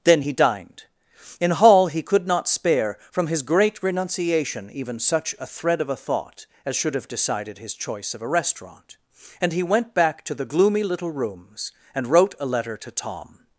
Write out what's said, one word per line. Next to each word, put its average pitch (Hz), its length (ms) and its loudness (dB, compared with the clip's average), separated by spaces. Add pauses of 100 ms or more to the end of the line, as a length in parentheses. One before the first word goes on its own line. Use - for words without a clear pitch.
Then 160 200 6
he 143 100 -4
dined 120 520 0 (560)
in 175 120 2
Hall 190 360 8
he 156 140 -4
could 185 240 0
not 180 220 0
spare 120 500 0 (140)
from 175 140 -2
his 156 160 -4
great 190 400 2
renunciation 170 880 -2
even 123 300 -8
such - 380 -2
a 131 80 -10
thread 170 340 -2
of 143 100 -2
a 135 60 -2
thought - 500 -6 (200)
as 135 100 -4
should 151 180 -2
have 127 140 -6
decided 104 500 -6
his 107 160 -12
choice - 400 -10
of 107 80 -12
a 117 60 -8
restaurant; 135 720 -6 (420)
and 175 120 -2
he 175 100 -2
went 220 320 0
back 165 300 0
to 151 100 -6
the 131 120 -6
gloomy 202 360 2
little 175 280 -4
rooms 104 640 -8 (220)
and 131 120 -4
wrote 175 320 6
a 143 80 -6
letter 117 300 -2
to - 140 -14
Tom. 90 500 -10 (180)